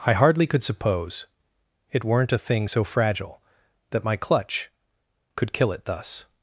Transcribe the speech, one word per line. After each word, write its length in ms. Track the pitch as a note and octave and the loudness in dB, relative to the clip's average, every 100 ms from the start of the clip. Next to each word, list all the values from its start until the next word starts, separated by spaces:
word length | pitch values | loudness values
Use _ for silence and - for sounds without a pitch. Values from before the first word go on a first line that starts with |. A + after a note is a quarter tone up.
I 100 | - | 2
hardly 340 | G2+ D3 D#3+ E3 | 4 4 4 2
could 160 | C#3 | 2
suppose 640 | - G#2+ A2 F2+ E2+ - - _ _ _ _ _ _ | 0 -2 0 -2 -4 -10 -12 _ _ _ _ _ _
It 120 | B2+ | -4
weren't 300 | A2+ A#2+ B2+ | 2 2 2
a 60 | A#2+ | 0
thing 280 | - A2+ | 0 -2
so 200 | G#2 A#2+ | 0 0
fragile 560 | G2+ - A2 G2+ - - _ _ _ _ _ | 0 2 2 0 -6 -14 _ _ _ _ _
that 140 | A2+ | -4
my 100 | A2 | -2
clutch 560 | G#2+ - D3 F#2+ - - _ _ _ _ _ _ | -4 0 0 0 -10 -10 _ _ _ _ _ _
Could 180 | - A2 | -4 -4
kill 200 | - A#2+ | 0 -2
it, 120 | - - | -2 -6
thus. 380 | F2 - - - _ | -8 -6 -10 -10 _